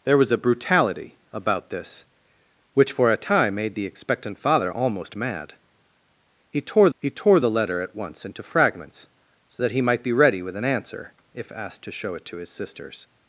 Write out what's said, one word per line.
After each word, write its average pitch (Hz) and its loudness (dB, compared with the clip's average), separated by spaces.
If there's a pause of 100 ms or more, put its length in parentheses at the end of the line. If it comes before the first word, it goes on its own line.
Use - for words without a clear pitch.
There 139 4
was 135 4
a 117 4
brutality 120 0 (160)
about 98 -4
this - -10 (680)
which 135 4
for 120 4
a 107 4
time 131 0
made 104 -4
the 104 -4
expectant - -6
father 127 2
almost 101 -4
mad. 101 -8 (960)
He 147 -4
tore 202 6
he 143 -4
tore 190 4
the 120 2
letter 98 -2
at 90 -6
once 104 -10
into 98 -12
fragments, 101 -2 (400)
so - -8
that 117 0
he 131 0
might 120 0
be 120 -2
ready 117 4
with 90 -8
an 107 -6
answer - -6 (220)
if 120 -12
asked 104 -12
to 101 -12
show 95 -8
it 80 -10
to - -12
his 87 -10
sisters. - -12 (200)